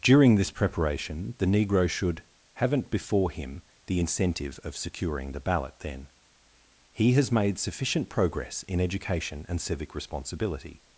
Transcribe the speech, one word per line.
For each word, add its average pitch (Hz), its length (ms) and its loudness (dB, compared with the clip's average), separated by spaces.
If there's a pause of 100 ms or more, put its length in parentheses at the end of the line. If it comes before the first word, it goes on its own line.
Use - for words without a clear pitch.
During 131 340 10
this 98 160 2
preparation 82 840 -2
the 95 80 0
Negro 98 440 4
should 87 340 -2 (320)
haven't 127 340 0
before 98 400 0
him 67 320 -10 (240)
the 90 140 0
incentive 82 680 -2
of 76 140 -10
securing 71 560 -6
the 69 80 -8
ballot 78 400 -4
then 69 280 -10 (880)
he 117 140 4
has 127 180 2
made 101 260 2
sufficient 127 520 -4
progress 73 540 -2
in 90 180 -2
education 90 680 -4
and 85 140 -4
civic 78 340 -6
responsibility. 78 840 -8 (160)